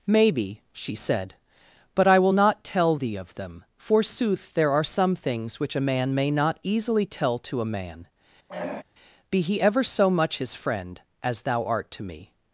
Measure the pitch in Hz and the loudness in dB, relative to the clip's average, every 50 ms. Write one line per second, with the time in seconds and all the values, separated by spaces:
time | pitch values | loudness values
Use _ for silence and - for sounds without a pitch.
0 | _ - 214 220 220 220 160 123 104 95 107 - _ _ _ - - - 107 - | _ 4 4 6 6 4 4 2 -2 -4 -6 -12 _ _ _ -12 -10 -8 -8 -6
1 | - - 131 101 95 92 - _ _ _ _ _ _ _ _ _ _ _ _ 190 | -2 -2 -2 -2 -2 -6 -12 _ _ _ _ _ _ _ _ _ _ _ _ 2
2 | 185 190 190 190 185 190 190 202 202 214 - _ _ - - 190 170 165 160 139 | 6 6 6 6 6 4 4 4 4 4 2 _ _ -4 0 2 2 2 2 0
3 | 127 117 104 95 92 - - - 98 87 82 85 _ _ _ _ - - 220 220 | -2 -6 -6 -6 -10 -12 -10 -12 -10 -10 -12 -16 _ _ _ _ -2 2 2 2
4 | 214 - - - 254 214 190 - - - _ 170 156 147 139 147 156 - - - | 2 0 -4 -2 0 0 0 -2 -4 -4 _ 2 2 4 2 2 0 0 0 0
5 | 185 185 185 - - 139 123 113 113 117 - - 147 139 - 143 139 139 131 127 | 2 2 0 -2 -2 -4 -4 -4 -6 -8 -6 -6 -6 -4 -2 -2 0 0 0 0
6 | 127 135 135 135 139 143 147 147 143 160 160 _ - 185 208 226 214 240 226 214 | 0 0 0 0 0 0 0 0 0 0 -2 _ -4 -2 -2 -2 0 0 0 0
7 | 202 - - - 156 127 120 123 - - 147 123 113 110 107 98 92 87 82 82 | 0 -2 -4 -2 -2 -2 -2 -2 -6 -6 -4 -2 -2 -2 -4 -6 -6 -10 -12 -16
8 | 87 _ _ _ _ _ _ _ _ _ - - - - - - - _ _ _ | -20 _ _ _ _ _ _ _ _ _ -10 -8 -8 -8 -8 -10 -12 _ _ _
9 | _ _ _ _ _ _ - 190 165 156 208 190 170 208 202 262 247 - - - | _ _ _ _ _ _ 0 0 0 0 0 2 2 2 2 2 -2 -2 2 2
10 | 202 190 185 170 156 156 - - 135 120 - - - 147 117 101 90 90 90 - | 2 4 4 2 0 0 -2 -6 -8 -8 -8 -6 -4 -4 -4 -4 -6 -10 -14 -16
11 | _ _ _ _ - 127 123 - _ 135 120 120 104 101 117 107 92 _ - - | _ _ _ _ -4 -4 -4 -4 _ -4 -2 -2 -2 -2 -2 -4 -4 _ -10 -10
12 | 107 92 82 76 95 _ _ _ _ _ | -10 -10 -10 -12 -16 _ _ _ _ _